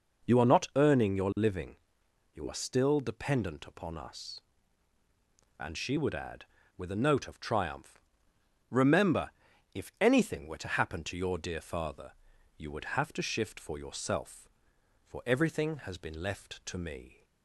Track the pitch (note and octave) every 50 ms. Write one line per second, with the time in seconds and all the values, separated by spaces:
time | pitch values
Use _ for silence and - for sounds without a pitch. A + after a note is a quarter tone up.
0 | _ _ _ _ - - A#2+ B2 A#2+ A#2+ D3 F#3 - - _ C3+ D3 D3+ C#3+ B2+
1 | A2+ G2 G2 F#2+ F#2+ G2 G2+ G#2 G#2+ A2 G2 F2+ C2+ B1 - _ _ _ _ _
2 | _ _ _ _ _ _ _ D#2+ D2 B1+ - - - - - B2+ C3 C#3 D3+ D3
3 | B2 A#2 G#2+ _ - - C#3+ B2+ G2+ F2 D2+ - - - _ - F2+ E2 E2 D#2
4 | C2 - - - - - - - _ _ _ _ _ _ _ _ _ _ _ _
5 | _ _ _ _ _ _ _ _ _ _ _ - B1+ D#2 E2 - - - C3+ E3
6 | C#3+ A2 E2+ D2 C2+ B1 A#1 C2 - _ _ _ _ _ _ - F2+ E2+ G2 G#2
7 | B2+ D3+ D3 A#2 - - - - - - A#2+ G#2 F#2 D#2 C#2 C2+ - - _ -
8 | _ _ _ _ _ _ _ _ _ _ _ _ _ _ A2+ B2+ C3 C#3 D#3 F3+
9 | G#3 F#3 C3+ G2 D#2+ - _ _ _ _ _ _ _ _ _ G2 - - _ _
10 | F#3+ A#3 C4+ C4 - - - C#2+ C#2+ D#2 D#2+ - - - - - A#2 - - E2+
11 | D#2+ - - F2 F#2 F#2 F2+ E2 D#2 F2+ E2 D#2 - - - E2+ D#2+ D2+ - -
12 | C2+ C2 - - _ - - _ _ _ _ - D2+ D2 C#2+ D2+ - - - C3
13 | D3 - - - F3 - - - A2 - - - - - D2+ D2 C#2+ C#2 - -
14 | - - G#2 D#2 - - - - - _ _ _ _ _ _ _ _ _ _ _
15 | _ _ - D2+ - - B2+ B2+ E3 D#3+ - - D#3 D#3 D#3+ C3 - G2 F#2 E2+
16 | - D#2+ D#2+ D#2+ F2 G2+ G2 - - _ - - _ - - F2+ F2 E2 C#2+ B1+
17 | B1 - - _ _ _ _ _